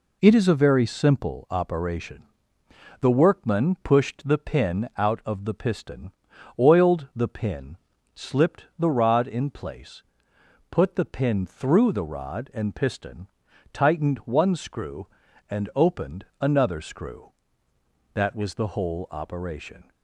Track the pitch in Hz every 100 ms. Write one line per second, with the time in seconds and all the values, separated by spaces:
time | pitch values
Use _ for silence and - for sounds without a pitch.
0 | _ _ 196 226 185 147 143 131 113 -
1 | 147 139 82 65 - 90 87 85 87 85
2 | - 76 _ _ _ _ _ - - -
3 | 127 123 175 196 113 101 151 185 - 139
4 | 131 - 135 147 - 151 95 90 117 -
5 | 104 113 - 101 101 101 120 104 - -
6 | 90 _ _ - - - 131 175 180 175
7 | 139 117 120 - 107 73 67 85 _ _
8 | _ - - 131 165 - - - 165 131
9 | 113 117 120 117 139 - 82 64 67 -
10 | _ _ _ _ _ _ _ - 185 -
11 | - - 127 101 92 _ 131 175 240 107
12 | 78 71 67 90 139 110 107 - 131 -
13 | 65 65 95 _ _ _ _ - 143 165
14 | 147 131 - 127 190 175 - - 80 71
15 | 98 _ _ _ _ 104 101 - 160 -
16 | 71 87 - _ 139 143 120 87 - -
17 | 73 - - _ _ _ _ _ _ _
18 | _ 104 101 110 101 - 92 - 87 82
19 | 92 78 78 87 90 76 - - - _